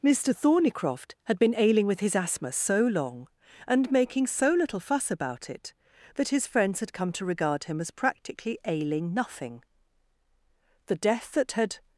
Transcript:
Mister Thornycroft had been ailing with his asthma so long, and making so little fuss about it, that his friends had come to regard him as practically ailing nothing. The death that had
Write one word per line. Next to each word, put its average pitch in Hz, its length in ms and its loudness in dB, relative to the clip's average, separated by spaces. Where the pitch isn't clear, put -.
Mister 277 300 4
Thornycroft 294 800 2
had 185 120 0
been 226 180 4
ailing 214 300 4
with 202 140 0
his 208 160 0
asthma 165 360 -2
so 202 300 0
long, 135 460 -2
and 254 240 2
making 262 340 2
so 269 280 0
little 330 260 0
fuss 277 320 -2
about 127 380 -6
it, - 240 -14
that 277 140 -2
his 277 180 0
friends 196 320 2
had - 140 -8
come 180 180 -2
to 190 140 -8
regard 160 400 0
him 156 140 -4
as 165 120 -8
practically - 760 -4
ailing 156 480 -2
nothing. 131 500 -8
The 196 100 0
death 220 400 -2
that - 200 0
had 220 260 -2